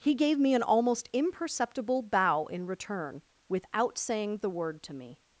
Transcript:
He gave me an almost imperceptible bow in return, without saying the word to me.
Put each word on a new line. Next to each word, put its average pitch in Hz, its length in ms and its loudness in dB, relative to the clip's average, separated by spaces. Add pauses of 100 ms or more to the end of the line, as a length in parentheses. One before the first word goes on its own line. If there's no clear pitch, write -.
He 294 140 2
gave 294 240 2
me 269 160 6
an 240 80 2
almost 233 500 2
imperceptible 262 880 -2
bow 185 460 2
in 175 180 -6
return, 180 560 -6 (260)
without 220 520 -2
saying 214 380 -2
the 202 120 -2
word 160 320 -4
to 147 140 -14
me. 127 260 -14 (200)